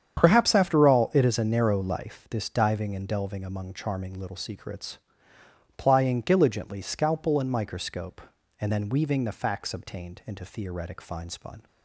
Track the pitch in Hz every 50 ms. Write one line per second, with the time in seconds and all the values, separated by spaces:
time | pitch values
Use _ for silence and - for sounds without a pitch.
0 | _ _ _ - - 165 196 240 - - - 202 185 - - 151 147 143 131 123
1 | 117 - - 143 123 127 110 - 110 110 113 117 117 110 104 98 95 92 87 -
2 | - - - - _ _ - 110 - - _ 120 110 107 110 104 107 104 101 95
3 | 98 98 107 101 98 98 101 98 95 92 95 95 92 92 92 - - 110 98 95
4 | 95 92 92 92 95 92 98 - - - 101 - - - 101 - - - - -
5 | _ _ _ _ _ _ - - - - _ _ _ _ _ - - 139 135 131
6 | 131 131 123 120 - - 185 190 160 123 104 - - - 101 98 95 - - -
7 | 151 156 160 156 - 165 151 143 131 131 127 117 104 - - 95 - - - 90
8 | 87 90 _ - - - _ _ _ _ _ _ 110 104 110 104 104 101 123 143
9 | 156 143 143 135 123 110 95 - - 113 101 - - - - 90 - - - 92
10 | 87 87 90 - _ - 101 - 92 - - - 101 92 87 87 87 87 85 -
11 | - - 85 85 85 87 - - _ - - 110 _ _ _ _